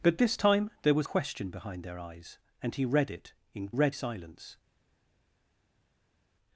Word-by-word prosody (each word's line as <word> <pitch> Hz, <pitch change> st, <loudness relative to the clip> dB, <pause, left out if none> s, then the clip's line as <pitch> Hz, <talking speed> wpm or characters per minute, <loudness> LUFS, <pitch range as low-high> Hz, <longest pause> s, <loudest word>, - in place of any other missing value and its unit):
But 170 Hz, -1 st, +5 dB
this 245 Hz, -2 st, +4 dB
time 205 Hz, +1 st, +4 dB
there 150 Hz, -1 st, +5 dB
was 150 Hz, -1 st, +1 dB
question 140 Hz, -9 st, -2 dB
behind 90 Hz, -1 st, -9 dB
their 90 Hz, -1 st, -9 dB
eyes, 85 Hz, -1 st, -13 dB, 0.2 s
and -, -, -3 dB
he 135 Hz, -, 0 dB
read 145 Hz, +3 st, +3 dB
it 85 Hz, -, -12 dB, 0.2 s
in 100 Hz, +1 st, -8 dB
read 140 Hz, +3 st, +2 dB
silence. 110 Hz, -, -9 dB
125 Hz, 145 wpm, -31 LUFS, 90-150 Hz, 0.2 s, But